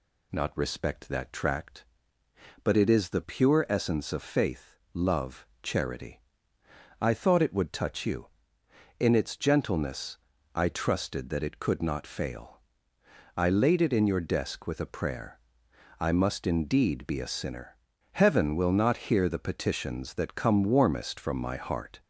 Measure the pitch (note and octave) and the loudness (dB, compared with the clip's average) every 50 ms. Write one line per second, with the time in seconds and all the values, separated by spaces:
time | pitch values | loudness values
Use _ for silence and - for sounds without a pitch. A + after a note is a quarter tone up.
0 | _ _ _ _ _ _ - E2+ D2 D2 - D2+ D2 - - - - D2+ C#2+ - | _ _ _ _ _ _ -4 -4 -4 -2 -2 -4 -4 -4 -4 -4 -4 -4 -4 -4
1 | - - C#2 C2 C2 - - - - D2 C#2 D2 - - - - - _ _ _ | -8 -6 -6 -6 -6 -8 -10 -2 -2 0 0 -2 -6 -12 -20 -20 -20 _ _ _
2 | _ _ _ _ _ _ _ _ - - - - _ A2 G2 G#2 G2+ G2 A2+ A2 | _ _ _ _ _ _ _ _ -20 -20 -20 -4 _ 2 4 4 6 6 4 4
3 | F#2 - - F2+ - - - - C3 C3 D3+ D#3 - - G#2 F#2 - - E2 D2+ | 2 0 -4 -4 -4 -4 0 2 4 4 4 2 2 0 -2 -2 0 0 -2 -2
4 | D2 - - D2 - - - C3 A2 C#2+ C2 - - - _ _ _ _ _ E2+ | -2 -4 -6 -6 -6 -2 0 0 0 0 -2 -8 -16 -20 _ _ _ _ _ 0
5 | F2 F#2+ F2 D2 C2 C2 B1+ - - _ _ _ - - - F2+ C#2 B1+ B1 B1 | 0 2 2 0 -2 -6 -10 -18 -20 _ _ _ -12 -4 -2 -2 -2 -2 -6 -10
6 | B1+ A1+ - _ _ _ _ _ _ _ _ _ _ _ - - - - - _ | -12 -16 -16 _ _ _ _ _ _ _ _ _ _ _ -20 -20 -20 -20 -8 _
7 | A#2 A#2 A2+ - - F#3+ F3+ E3+ E3 - - G2 F2+ - - - - C#2+ - - | 0 0 0 2 2 2 4 4 2 2 2 -2 -2 -2 -2 -6 -6 -4 -4 -4
8 | - A#2 D#2+ A#1+ - - _ _ _ _ _ _ _ _ _ - - - _ _ | -4 -4 -4 -4 -8 -14 _ _ _ _ _ _ _ _ _ -20 -20 -20 _ _
9 | - A#2 A#2+ A2+ G#2+ - - _ - C#3+ C#3+ D3 - - F#2+ D#2+ D2 C2+ C2+ - | 2 4 4 4 2 0 -6 _ 2 4 4 4 2 2 0 0 0 -2 -4 -8
10 | - - - _ _ _ _ _ _ _ _ E2+ F2 F2 - - - - F#2+ - | -12 -12 -14 _ _ _ _ _ _ _ _ 0 0 0 0 0 0 0 0 0
11 | - - - C#2+ C2 C2+ D2+ D2 D2+ D2+ - - - - F#2+ - E2 E2 D2 D2 | -4 -6 -6 -8 -6 -4 -4 -4 -4 -4 -6 -4 -2 -2 0 0 0 -2 -2 -4
12 | - - - - E2 C2+ A#1+ G#1+ A1+ - - _ _ _ _ _ _ _ _ _ | -8 -10 -6 -6 -6 -4 -6 -10 -14 -18 -20 _ _ _ _ _ _ _ _ _
13 | _ _ - - - - _ F#2 F2 F2+ F#2+ G2+ A#2+ D3+ F3+ E3 E3+ D3 C3 A2 | _ _ -20 -20 -20 -10 _ 0 2 4 4 4 4 4 4 4 2 2 4 4
14 | G#2+ G#2 F#2+ F#2 E2+ D#2 F#2 D2 C2+ - - - - - D#2+ - D#2 - - - | 4 4 2 0 0 0 -2 -2 -2 -4 -10 -8 -6 -6 -4 -4 -6 -8 -6 -4
15 | - D2 B1+ A#1 A1 - - _ _ _ _ _ _ _ _ _ - - - _ | -4 -4 -4 -4 -10 -14 -18 _ _ _ _ _ _ _ _ _ -20 -20 -8 _
16 | E2 E2 E2+ F2+ F#2+ F2+ - - - F#2+ E2+ E2 D#2 D2+ - C#3 C3 F#2 C#2+ C2 | 0 2 2 4 2 2 0 -2 -2 0 0 0 0 2 2 2 2 2 0 -4
17 | C2 - D2 C2 A#1+ - - - - C#2+ B1 B1 B1 - - _ _ _ _ _ | -6 -6 -6 -6 -4 -6 -8 -6 -6 -8 -8 -8 -12 -16 -20 _ _ _ _ _
18 | _ _ _ - F#3+ G#3 D#3 A#2 D#2 D2 D2+ E2 F2+ F2+ F#2 G2+ G#2+ A#2+ A#2 - | _ _ _ 4 4 4 6 4 2 2 2 2 2 4 4 4 4 2 0 -2
19 | - - A#2 G2 F#2 F2 D2+ D2 - - F2+ - - G#2+ - - - C#2 B1 B1+ | -2 0 2 2 2 0 -2 -4 -4 -6 -8 -4 -4 -4 -4 -2 -6 -6 -6 -6
20 | C2 - - - E2 - - - - A#2+ G#2+ G2+ G2 G2 A#2+ C#3 C3 F#2+ C#2+ A#1+ | -8 -8 -4 -4 -6 -4 -4 -2 2 2 4 4 4 4 4 4 4 4 2 -2
21 | - - - - - - C2+ C2 A#1+ B1 B1+ C2 - - D2+ A1+ A1+ - - - | -6 -10 -12 -8 -6 -4 -4 -2 -4 -4 -6 -6 -6 -6 -6 -6 -6 -12 -18 -20
22 | _ | _